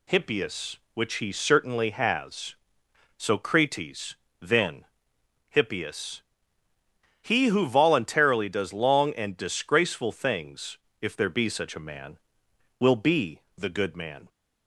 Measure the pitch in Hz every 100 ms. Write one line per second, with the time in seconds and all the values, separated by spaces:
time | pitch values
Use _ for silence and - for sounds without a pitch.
0 | - 185 - 104 82 - - - _ -
1 | 113 - 104 - - 151 127 120 113 101
2 | 113 80 67 - - - _ _ _ _
3 | _ _ - 104 - 165 151 - 76 65
4 | - - _ _ 87 117 92 69 _ _
5 | _ _ _ _ _ 147 - 98 76 -
6 | - - _ _ _ _ _ _ _ _
7 | _ _ - 233 262 202 151 123 160 143
8 | 110 156 147 120 104 101 92 101 123 139
9 | 147 117 104 92 90 - - 151 175 -
10 | 117 - 135 95 73 71 - - _ _
11 | 107 - 98 98 110 - 82 - 76 71
12 | 69 80 _ _ _ _ _ _ 127 120
13 | 147 170 87 73 _ - 98 85 95 82
14 | 82 69 - _ _ _